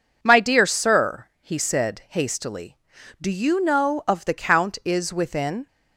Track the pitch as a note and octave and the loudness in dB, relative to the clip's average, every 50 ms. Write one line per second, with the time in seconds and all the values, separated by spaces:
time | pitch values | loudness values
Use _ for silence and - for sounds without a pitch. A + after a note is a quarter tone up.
0 | _ _ _ _ _ A3 A#3 A#3 G3+ B3 C4 B3 G3+ - - - - A3+ A3 E3+ | _ _ _ _ _ 6 6 6 6 4 4 4 4 4 0 -2 2 4 4 4
1 | A#2 - - - - _ _ _ _ - E3+ D3 - - - C#3 A#2 G#2+ G2+ - | 2 0 -4 -10 -18 _ _ _ _ -8 -6 -6 -4 -2 0 0 0 -2 -4 -10
2 | _ _ - F#3 C#3+ A#2+ - - - B2+ G#2 F2+ F2 - _ _ _ _ _ - | _ _ -4 -4 -4 -4 -6 -8 -8 -10 -10 -10 -12 -14 _ _ _ _ _ -20
3 | - - - _ D#3 G3 F#3 F3+ A3+ C#4+ E4+ G4 F#4 D#4+ D4 C#4 C#4 C#4+ D4 D4+ | -20 -20 -20 _ -8 -6 -6 -2 -2 -2 0 0 0 0 2 2 0 0 -2 -2
4 | - - G3 E3+ - - - - - - E3+ E3 F3+ G3 - - _ F3 F3 F3+ | -2 -4 -4 -2 -4 -6 -6 -6 0 2 2 2 2 0 -6 -8 _ -2 -2 -2
5 | F3 - F3+ F3 E3+ D#3+ - D3+ C#3 C#3+ E3+ A#3 C#4 _ _ _ _ _ _ | -4 -4 -4 -4 -4 -4 -4 -4 -4 -4 -4 -6 -10 _ _ _ _ _ _